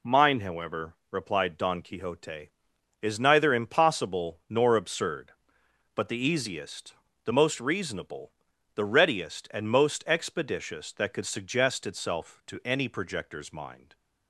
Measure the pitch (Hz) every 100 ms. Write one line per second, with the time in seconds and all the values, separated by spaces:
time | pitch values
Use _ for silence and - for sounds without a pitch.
0 | 123 135 147 131 101 85 82 82 80 -
1 | _ 95 - 101 92 78 95 90 - 92
2 | 90 85 - 78 76 _ _ _ _ _
3 | 107 107 135 151 151 120 113 - 160 156
4 | 107 90 85 82 _ 110 120 110 87 -
5 | 92 69 - _ _ _ _ _ _ -
6 | 104 117 135 170 110 80 71 - - _
7 | _ _ - 123 156 - 127 190 165 98
8 | 78 69 71 _ _ _ _ - 104 127
9 | 175 101 80 - - 107 107 127 147 -
10 | - 160 - - 135 87 - 80 - -
11 | 101 - 98 113 95 120 131 - 104 -
12 | - 85 - - - 92 120 131 123 -
13 | 90 90 - 76 71 78 67 64 65 _
14 | _ _